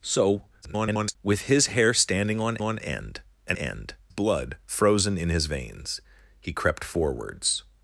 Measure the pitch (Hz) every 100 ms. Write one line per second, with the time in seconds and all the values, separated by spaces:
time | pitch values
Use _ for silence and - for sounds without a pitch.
0 | - - 101 104 - _ - 107 107 107
1 | 107 - 101 101 - 139 - 110 113 117
2 | - 95 104 110 113 113 107 110 - 60
3 | 52 - - _ - - 64 52 50 -
4 | _ - 104 82 62 - - - 104 104
5 | 98 92 85 85 76 71 57 50 - -
6 | _ - - _ - - 87 - - 85
7 | 78 60 50 50 - - - _